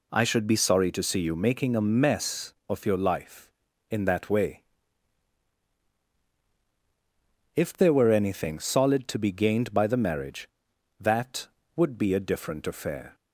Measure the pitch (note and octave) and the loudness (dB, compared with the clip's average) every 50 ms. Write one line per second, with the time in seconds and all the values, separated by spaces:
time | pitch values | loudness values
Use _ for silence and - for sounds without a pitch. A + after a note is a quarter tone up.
0 | _ _ - G#2 A#2 - - A#2+ G#2+ G#2 A2+ G#2+ - - F#2 F#2+ F#2+ F2+ - - | _ _ -2 0 0 2 0 -2 2 2 2 2 4 2 4 4 4 0 -2 -4
1 | F2+ - - G2 E2+ D#2+ E2 E2 F#2+ A#2 B2+ - C#3+ B2+ A#2+ A2 G#2 G#2 A2 A#2+ | -6 -2 -2 -2 -2 -2 -2 0 0 -2 -2 -2 -2 -2 0 0 0 2 2 2
2 | C#3+ D3 A2+ F2+ - - - - - - _ _ _ - G2+ - - A2 F#2+ F2+ | 2 2 2 -2 -4 -8 -8 -10 -12 -14 _ _ _ -8 -8 -4 -2 -2 -2 0
3 | F#2+ F#2 F2 D2+ - - - - - _ _ _ _ _ _ _ _ _ A2+ G#2 | 0 0 0 -2 -6 -16 -20 -20 -20 _ _ _ _ _ _ _ _ _ -6 -2
4 | G2 F#2+ F2+ E2+ - - G#2 G#2+ G2 C#2+ - - _ _ _ _ _ _ _ _ | 0 0 0 0 0 0 0 0 0 0 -4 -12 _ _ _ _ _ _ _ _
5 | _ _ _ _ _ _ _ _ _ _ _ _ _ _ _ _ _ _ _ _ | _ _ _ _ _ _ _ _ _ _ _ _ _ _ _ _ _ _ _ _
6 | _ _ _ _ _ _ _ _ _ _ _ _ _ _ _ _ _ _ _ _ | _ _ _ _ _ _ _ _ _ _ _ _ _ _ _ _ _ _ _ _
7 | _ _ _ _ _ _ _ _ _ _ _ C#3+ E3+ - - - G3 F3 D3 C#3 | _ _ _ _ _ _ _ _ _ _ _ -2 -2 -2 2 4 4 6 6 6
8 | B2 A2+ A2 G#2 G2+ G2+ F#2 - - D#2 D#2 D#2 - - - C3 C3 C#3 C#3 C3+ | 6 6 6 4 2 0 -2 -4 -6 -6 -6 -8 -8 0 2 2 4 4 2 0
9 | B2+ - - A#2 G#2 G#2 F2+ F#2 G#2 G#2+ G#2+ A#2 B2 - G#2 G#2 G#2+ G#2+ B2 B2+ | -2 -4 -6 -2 -2 -2 0 2 0 2 2 0 -2 0 0 0 2 2 0 0
10 | A2 F2 D#2+ C#2+ C2+ C#2 - - - _ _ _ _ _ _ _ _ _ _ _ | 0 -2 -2 -4 -6 -8 -12 -14 -18 _ _ _ _ _ _ _ _ _ _ _
11 | G2+ G#2+ A2 A#2 B2 _ - - - _ _ _ _ _ _ - E3+ D#3 B2+ G2+ | 0 0 0 0 -2 _ -10 -14 -14 _ _ _ _ _ _ -2 -2 -2 0 -2
12 | A2 G2 F#2 G2+ G2 F#2 F#2 - - - D#2 D2+ - F2+ E2 - - E2+ D2 C2+ | 0 2 2 0 0 -2 -4 -4 -4 -10 -10 -6 -8 -8 -8 -6 -8 -8 -8 -8
13 | - - - _ _ _ | -12 -16 -20 _ _ _